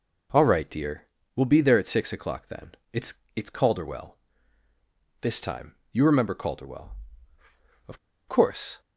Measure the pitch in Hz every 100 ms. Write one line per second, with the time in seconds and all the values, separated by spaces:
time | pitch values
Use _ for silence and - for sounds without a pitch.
0 | _ _ _ 135 147 85 73 78 73 -
1 | _ _ _ - 131 151 135 117 - 113
2 | - - - 64 _ - - _ _ 117
3 | - - _ - - - 123 92 73 65
4 | - _ _ _ _ _ _ _ _ _
5 | _ _ 123 - - 62 - _ _ 113
6 | 151 143 104 90 - 71 67 65 69 -
7 | - - - _ _ _ _ _ - -
8 | _ _ _ - - - - - _